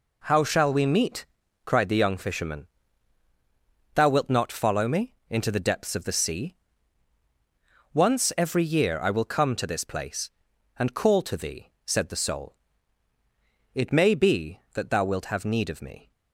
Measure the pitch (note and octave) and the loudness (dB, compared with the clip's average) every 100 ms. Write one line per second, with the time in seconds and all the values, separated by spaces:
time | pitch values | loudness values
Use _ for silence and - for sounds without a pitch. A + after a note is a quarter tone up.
0 | _ _ - D3+ D3 E3 D3 C#3 C#3 F3 | _ _ 0 2 2 2 2 2 2 2
1 | B3 - - _ _ _ - B2+ F#2+ G#2+ | 0 -4 -16 _ _ _ 0 0 2 2
2 | G2+ F#2 G2+ - E2 D2 D2 _ _ _ | 2 0 -6 -6 -6 -8 -12 _ _ _
3 | _ _ _ _ _ _ _ _ _ - | _ _ _ _ _ _ _ _ _ 2
4 | D3+ C#3 - B2+ A#2+ - A2+ G2+ A2+ D#3+ | 4 2 2 0 0 0 0 2 0 -2
5 | B3 _ _ A2+ A2+ G2+ G2 F#2+ - F#2+ | -4 _ _ -2 -2 0 0 -2 -4 -6
6 | F2+ - - E2 D#3 _ _ _ _ _ | -4 -4 -2 -4 -8 _ _ _ _ _
7 | _ _ _ _ _ _ _ _ _ C#3+ | _ _ _ _ _ _ _ _ _ 2
8 | G3 B3+ - - E3+ F3 E3 D#3+ G2+ D#2+ | 4 2 0 0 0 0 2 2 2 0
9 | F2 G2+ A2+ - C#3+ A2+ E2+ E2 - D#2+ | 0 -2 -2 0 0 0 -4 -6 -6 -8
10 | C#2 - - _ _ _ _ - B2 - | -8 -10 -12 _ _ _ _ -4 -4 0
11 | A3 G3+ - F2 D2 - - _ - - | 2 2 0 -8 -8 -12 -20 _ -4 -4
12 | E2+ - - D2 C#2 _ _ _ _ _ | -2 -4 -4 -6 -8 _ _ _ _ _
13 | _ _ _ _ _ _ _ C3 B2 D3 | _ _ _ _ _ _ _ -4 0 4
14 | G3 F#3 G3 A2 D#2 F#2+ _ - - G#2+ | 4 4 4 2 -4 -14 _ -8 0 0
15 | F#2+ F#2+ - G#2 G#2+ A2+ F#2 D#2 C#2 - | 2 -2 -4 -4 -2 -2 -2 -6 -12 -16
16 | _ _ _ | _ _ _